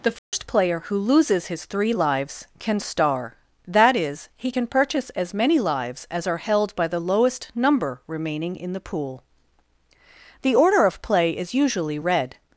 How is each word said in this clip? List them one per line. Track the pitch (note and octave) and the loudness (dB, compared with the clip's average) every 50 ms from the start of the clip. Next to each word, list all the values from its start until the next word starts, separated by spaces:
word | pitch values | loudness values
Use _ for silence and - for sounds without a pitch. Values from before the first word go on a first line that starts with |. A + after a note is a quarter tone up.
| - | -2
The | A#3 | -2
first | A3 - _ _ - - - | -4 -4 _ _ -10 -10 -8
player | - - F#3+ F#3 F3 E3+ E3 | 0 2 2 2 2 0 -4
who | - - G3+ | -4 -4 -4
loses | G3+ G3 A3 C#4 D#4 D#4 - G3+ F3 - | -2 2 4 4 4 6 4 2 0 0
his | - F3 D#3 - | -4 -10 -10 -8
three | _ - G3 G3+ A3 A3+ | _ -4 -2 0 0 0
lives | F#3+ E3 D3 C#3 C3+ C#3 C#3+ - - - _ _ | 0 2 0 0 0 -2 -6 -10 -18 -18 _ _
can | _ - A3+ G#3 G3+ | _ -4 -2 -2 -2
star: | - - - - D#3+ D3 C3+ B2+ B2 A#2 - _ _ _ _ _ _ | -4 -4 0 2 2 2 2 0 -4 -8 -14 _ _ _ _ _ _
that | - F3+ G#3+ A3 B3 B3+ | 0 4 6 6 6 4
is, | A3+ E3 C#3+ C#3+ D3 - - _ | 2 -2 -2 -6 -8 -14 -20 _
he | _ - B3+ | _ -8 -4
can | B3 B3+ A#3+ | -2 -2 -4
purchase | A#3 - C4 C#4+ C#4 - C#4+ B3 - | 0 2 2 2 2 0 -4 -4 -4
as | - - F3+ F3 - | -6 -6 -6 -4 -2
many | G3+ A3+ C#4+ E4+ D4 | 0 2 2 2 2
lives | G#3 E3 D3 C3 A#2+ B2 B2 - - _ | 2 0 -2 -2 -4 -6 -8 -12 -14 _
as | - F3 E3 | -8 -4 -2
are | F#3+ E3+ | -2 -4
held | E3+ - - G#3+ G#3 G#3 G3+ - | -4 0 0 2 2 2 0 -2
by | - E3+ | -2 -2
the | E3 F3 E3+ | -2 -2 -4
lowest | E3+ F3+ F#3+ G#3+ A#3+ B3+ B3 - - - _ | -2 0 2 2 2 2 0 -4 -16 -10 _
number | A#3+ B3 C#4 D4 B3 E3+ C#3 B2 - _ | 0 2 2 2 2 0 -4 -6 -8 _
remaining | - D#3+ D#3 D#3+ D#3+ D3+ D3+ D#3+ F3 F#3 | -10 -6 -6 -4 -4 -4 -4 -4 -4 -6
in | - F3+ F3+ | -6 -8 -8
the | F#3 F#3+ | -8 -8
pool. | F#3 - G#3 D#3+ C#3+ C3+ C3 C3 _ _ _ _ _ _ _ _ _ _ _ _ _ _ _ _ _ _ - - - - _ _ - | _ -6 -6 -6 -6 -6 -8 -14 _ _ _ _ _ _ _ _ _ _ _ _ _ _ _ _ _ _ -20 -20 -20 -20 _ _ -2
The | C4 B3 | 2 4
order | A3+ D#4 F#4 G#4 F#4 A#3 | 6 6 6 6 4 4
of | F#3 - - | 2 2 -2
play | - - G#3+ F3+ E3+ E3+ | -4 0 2 2 2 2
is | D#3+ - F3+ - - | -2 -4 -8 -4 0
usually | C4 C#4+ C4+ - F#3+ D#3+ D3+ D3+ | 0 0 0 0 -2 -4 -4 -4
red | D3+ D#3 F3 F3+ D#3+ B2+ C3 - _ _ _ _ | -4 -2 0 0 0 -2 -4 -10 _ _ _ _